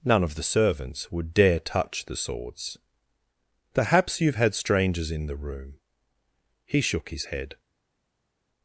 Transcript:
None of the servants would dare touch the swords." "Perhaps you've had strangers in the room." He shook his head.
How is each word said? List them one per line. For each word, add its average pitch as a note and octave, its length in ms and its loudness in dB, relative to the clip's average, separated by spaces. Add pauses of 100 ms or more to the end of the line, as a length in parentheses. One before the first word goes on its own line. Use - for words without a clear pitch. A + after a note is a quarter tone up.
None A2+ 200 4
of D2+ 120 -2
the D#2 80 -6
servants E2 680 0
would E2 220 -6
dare F#2 260 6
touch - 460 -4
the - 100 -10
swords." - 640 -8 (960)
"Perhaps C#3+ 460 2
you've D#3 160 2
had A2 200 2
strangers F2+ 560 0
in D#2 160 -4
the C#2+ 80 -6
room." C#2 440 -10 (880)
He D3 160 0
shook - 280 -4
his D2 160 -8
head. C#2 320 -8 (1080)